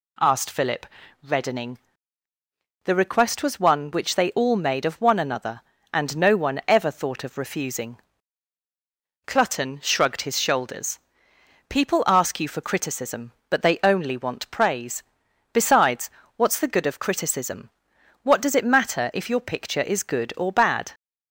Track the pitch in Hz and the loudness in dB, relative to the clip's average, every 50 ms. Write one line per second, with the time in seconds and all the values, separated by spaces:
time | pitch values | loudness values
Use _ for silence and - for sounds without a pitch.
0 | _ _ _ - 160 147 135 - - - - - 135 127 120 - - - - - | _ _ _ 2 2 2 4 2 -2 -6 -2 -2 -2 -2 -2 -6 -10 -20 -20 -20
1 | - - _ _ - 139 151 135 131 139 127 123 120 120 123 _ _ _ _ _ | -20 -20 _ _ -4 -2 -2 -2 -2 -2 -6 -6 -6 -8 -12 _ _ _ _ _
2 | _ _ _ _ _ _ _ _ _ _ _ _ _ _ _ _ _ - 185 180 | _ _ _ _ _ _ _ _ _ _ _ _ _ _ _ _ _ 0 2 2
3 | 190 185 - 226 240 226 - - - 285 - - 180 170 147 147 143 147 143 170 | 2 2 4 2 2 2 0 -2 -4 -4 -2 2 4 4 4 4 0 -4 -4 -4
4 | - - - - 180 175 - - 240 247 240 202 160 139 131 135 131 160 160 _ | -2 -2 0 0 0 0 0 0 2 2 2 2 0 0 -2 0 -2 -4 -4 _
5 | 226 233 220 190 156 139 123 113 - 110 113 120 _ _ _ _ _ _ - 160 | 2 2 4 2 0 -2 -4 -4 -6 -8 -8 -8 _ _ _ _ _ _ -2 -2
6 | 147 139 139 156 180 202 220 190 156 139 135 139 - - 214 220 - 156 - - | -2 -2 -2 2 4 4 4 4 0 -2 -4 -4 2 2 2 4 4 0 -4 -2
7 | - 135 127 - - 131 _ 139 135 - - 156 139 131 120 - 117 117 120 - | -6 -4 -4 -6 -10 -10 _ -8 -8 -6 -4 -4 -4 -4 -4 -6 -8 -8 -12 -18
8 | _ _ _ _ _ _ _ _ _ _ _ _ _ _ _ _ _ _ _ _ | _ _ _ _ _ _ _ _ _ _ _ _ _ _ _ _ _ _ _ _
9 | _ _ _ _ _ - - 269 240 - - - 135 131 139 143 - - - - | _ _ _ _ _ 0 2 2 2 2 -2 -6 -6 -6 -8 -8 -4 -2 2 2
10 | 151 131 - - - 143 - - - - 143 127 127 117 - - 131 - - _ | 2 0 0 -4 -8 -6 -4 -2 0 0 0 -2 -2 -6 -10 -10 -8 -10 -10 _
11 | _ _ _ _ _ _ _ _ _ _ _ _ _ _ - 277 285 - 339 330 | _ _ _ _ _ _ _ _ _ _ _ _ _ _ 0 0 0 2 2 2
12 | - - 185 185 175 - - - 160 147 - 160 - - - 180 - 156 - - | 2 4 4 4 4 2 -2 -6 -6 -4 -6 -8 -4 -2 -2 -2 -2 -4 -6 -8
13 | 127 - - 117 117 117 _ _ _ _ 180 - - 170 170 - - 196 196 190 | -8 -8 -8 -10 -10 -14 _ _ _ _ -2 2 2 2 2 4 4 2 2 2
14 | 160 135 131 123 - 127 123 - - _ - - 226 190 139 120 120 120 - - | -2 -4 -6 -4 -4 -6 -6 -6 -12 _ 0 2 2 2 2 -2 -8 -10 -10 -12
15 | _ _ _ _ _ _ _ _ _ _ _ 233 - - 277 233 170 135 123 - | _ _ _ _ _ _ _ _ _ _ _ 0 4 6 6 6 6 4 2 -2
16 | - - _ - _ _ _ - 233 233 - - 311 254 - 180 165 143 139 - | -8 -14 _ -20 _ _ _ 0 2 2 2 0 -2 0 0 0 0 0 -4 -2
17 | - - 190 - 170 160 - 139 127 - 95 92 - - _ _ _ _ _ _ | -4 -4 -4 -2 -4 -4 -4 -6 -6 -8 -10 -12 -12 -20 _ _ _ _ _ _
18 | _ _ _ _ _ 262 285 285 285 285 - 262 - 240 262 269 233 - - - | _ _ _ _ _ 4 4 4 4 0 0 2 2 4 2 2 2 0 -4 -4
19 | 120 117 - 185 - - 240 247 - - - - - - - 143 - - 202 196 | -4 -4 -4 -6 -4 -2 -4 -4 -4 -6 -10 -10 -8 -6 -4 -4 -2 -2 -2 -4
20 | - - 143 123 117 113 - - 180 185 190 233 233 180 135 113 - - - _ | -2 -4 -4 -4 -4 -4 -6 -4 -6 0 2 2 2 2 0 -4 -6 -10 -18 _
21 | _ _ _ _ _ _ | _ _ _ _ _ _